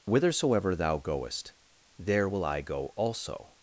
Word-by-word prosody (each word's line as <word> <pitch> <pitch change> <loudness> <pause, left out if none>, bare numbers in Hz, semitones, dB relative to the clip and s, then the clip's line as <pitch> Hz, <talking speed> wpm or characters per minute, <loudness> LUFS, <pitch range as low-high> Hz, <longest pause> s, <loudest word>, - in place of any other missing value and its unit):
"Whithersoever 120 - +4
thou 80 -2 +1
goest, 70 - -4 0.4
there 100 -1 +2
will 95 -2 -1
I 75 0 -1
go 70 - -6
also!" 115 +2 -3
100 Hz, 130 wpm, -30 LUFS, 85-115 Hz, 0.4 s, Whithersoever